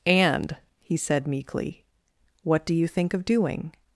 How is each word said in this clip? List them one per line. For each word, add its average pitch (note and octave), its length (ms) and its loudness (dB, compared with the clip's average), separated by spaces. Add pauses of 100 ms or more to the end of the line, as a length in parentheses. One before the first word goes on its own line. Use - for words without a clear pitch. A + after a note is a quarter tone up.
"And," F3 520 2 (240)
he E3 160 -4
said C#3+ 300 -2
meekly, - 560 -6 (600)
"what D#3+ 220 0
do F3 80 -2
you E3 140 2
think F3+ 260 -2
of F#3 120 -6
doing?" G3+ 480 0 (220)